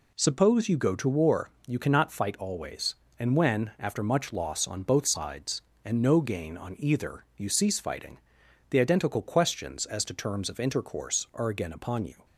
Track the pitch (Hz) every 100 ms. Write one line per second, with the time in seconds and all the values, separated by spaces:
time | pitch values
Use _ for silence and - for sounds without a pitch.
0 | _ - - 135 196 240 214 156 113 95
1 | 139 143 160 110 - _ - 123 143 143
2 | - - 104 101 95 90 78 - - -
3 | _ _ 120 143 156 107 110 - 104 -
4 | 104 135 - 101 80 76 - 95 92 139
5 | 143 - 76 69 - - _ _ 107 117
6 | 123 165 131 90 80 85 90 95 147 147
7 | - - _ - 101 - 104 - - 69
8 | 69 - _ _ _ _ _ 135 123 180
9 | 165 113 - 170 170 - 67 67 - 107
10 | - 98 110 101 92 - 131 131 - 76
11 | 64 - - - 117 104 87 78 - 120
12 | 98 - _